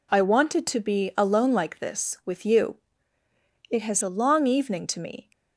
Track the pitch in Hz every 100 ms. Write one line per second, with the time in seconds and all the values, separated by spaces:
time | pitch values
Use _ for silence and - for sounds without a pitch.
0 | _ 202 190 226 302 349 - 247 208 202
1 | 190 - 196 208 254 226 165 - - -
2 | - - - 180 208 226 - - _ _
3 | _ _ _ _ _ _ _ 226 220 208
4 | 190 185 254 311 269 269 269 180 175 -
5 | 165 - _ _ _